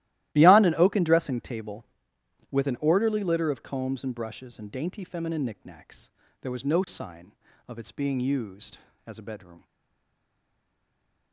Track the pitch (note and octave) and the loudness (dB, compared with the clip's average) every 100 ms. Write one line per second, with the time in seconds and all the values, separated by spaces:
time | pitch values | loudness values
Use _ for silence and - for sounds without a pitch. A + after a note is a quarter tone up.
0 | _ _ _ D3 E3+ G#3 G3 D#3 F#3 F3+ | _ _ _ 8 10 10 8 4 4 4
1 | E3 E3 - B2 - A#2 G#2+ G#2+ - _ | 4 2 2 -6 -6 -10 -8 -12 -16 _
2 | _ _ _ _ _ C3+ C#3 B2 D3+ F#3 | _ _ _ _ _ -2 -2 0 2 4
3 | A3 G#3+ F#3+ E3 D#3+ C3+ - C3+ C3 C3+ | 2 0 0 0 0 -4 -6 -4 -4 -4
4 | C3+ A#2+ A2+ - B2 - G#2 C3 E3 - | -4 -6 -8 -8 -16 -12 -10 -6 -6 -6
5 | F3+ E3+ E3 D#3+ B2+ G#2 - D#2+ - - | -10 -6 -4 -2 -4 -6 -16 -18 -20 -20
6 | - _ _ _ C3 B2 C3+ E3+ F#3 - | -20 _ _ _ -8 -6 0 0 -2 -6
7 | G2 E2+ F2+ _ _ _ - A2+ A2 - | -10 -12 -20 _ _ _ -14 -12 -10 -4
8 | C#3+ C3 B2+ C#3 G#2+ F#2+ - - _ _ | -2 -2 -2 -2 -4 -10 -14 -16 _ _
9 | - G#2+ G#2 G#2 F2+ F2 _ _ _ _ | -16 -14 -12 -12 -14 -20 _ _ _ _
10 | _ _ _ _ _ _ _ _ _ _ | _ _ _ _ _ _ _ _ _ _
11 | _ _ _ | _ _ _